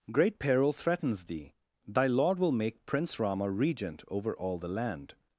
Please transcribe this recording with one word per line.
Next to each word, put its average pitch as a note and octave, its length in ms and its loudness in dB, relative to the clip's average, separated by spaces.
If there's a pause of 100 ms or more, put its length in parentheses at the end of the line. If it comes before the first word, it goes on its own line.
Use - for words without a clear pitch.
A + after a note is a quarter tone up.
(100)
Great D#3+ 300 2
peril C#3 320 4
threatens C3+ 540 -2
thee. D#2 280 -10 (320)
Thy B2+ 220 2
lord D3+ 320 2
will E3+ 140 2
make A2 320 -2
Prince D3+ 340 -2
Rama G2 300 0
regent G2+ 580 -2
over G2+ 260 -4
all F#2 240 -4
the F2 120 -6
land! F#2+ 460 -4 (240)